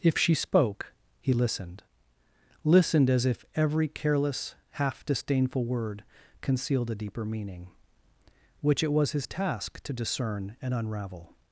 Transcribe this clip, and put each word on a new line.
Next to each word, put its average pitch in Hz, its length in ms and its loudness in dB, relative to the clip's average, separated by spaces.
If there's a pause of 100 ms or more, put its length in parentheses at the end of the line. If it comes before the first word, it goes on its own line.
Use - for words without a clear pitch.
If 165 160 2
she - 160 2
spoke, - 600 0 (260)
he 131 140 0
listened 98 500 -2 (800)
listened 156 440 6
as 127 160 2
if 127 200 -2 (120)
every 156 320 2
careless, 143 680 -2 (160)
half - 340 -4
disdainful 131 580 0
word 113 400 -4 (380)
concealed 127 480 0
a 110 60 -2
deeper 107 280 -6
meaning, 98 440 -6 (960)
which 143 200 2
it 151 100 0
was 147 200 2
his - 160 -4
task 165 560 -4
to 139 100 -6
discern 110 680 -4
and 127 120 -2
unravel. 101 580 -6 (200)